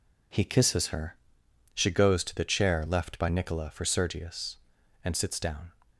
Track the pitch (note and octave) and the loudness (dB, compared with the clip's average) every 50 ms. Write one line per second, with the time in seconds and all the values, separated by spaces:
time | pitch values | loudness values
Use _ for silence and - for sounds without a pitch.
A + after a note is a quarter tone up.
0 | _ _ _ _ _ _ - - G2 - - B2+ B2 - - A2 - - - D#2 | _ _ _ _ _ _ 0 0 0 4 4 4 4 4 2 0 -2 -2 -4 -6
1 | D#2 D#2+ - _ _ _ _ _ _ _ _ _ _ _ _ - - G2+ E2+ - | -6 -8 -10 _ _ _ _ _ _ _ _ _ _ _ _ -2 -2 0 4 6
2 | G2+ G2 F#2+ E2+ - - - - E2+ - - - G#2 F#2+ E2+ D#2+ D#2 E2 F2+ F2+ | 6 6 6 4 0 -4 -4 -4 -2 -2 0 2 4 4 4 2 0 0 0 -2
3 | E2 - - - F2 E2+ F2 F2+ F2 - E2+ D#2+ D#2 D2 - - F2 - - G2 | -2 -4 -4 -4 -2 0 0 -2 -2 -2 -4 -4 -4 -8 -8 -6 -4 -2 0 0
4 | F2+ E2+ - E2 E2 E2 - - - - - - - _ _ _ _ _ _ _ | 0 0 -2 -8 -10 -10 -10 -10 -10 -10 -12 -16 -20 _ _ _ _ _ _ _
5 | - F2+ E2+ - - F#2 - - - E2+ D2+ D2 E2+ E2+ _ _ _ _ _ | -6 -4 -2 -2 -4 -4 -4 -4 -4 -4 -6 -6 -12 -16 _ _ _ _ _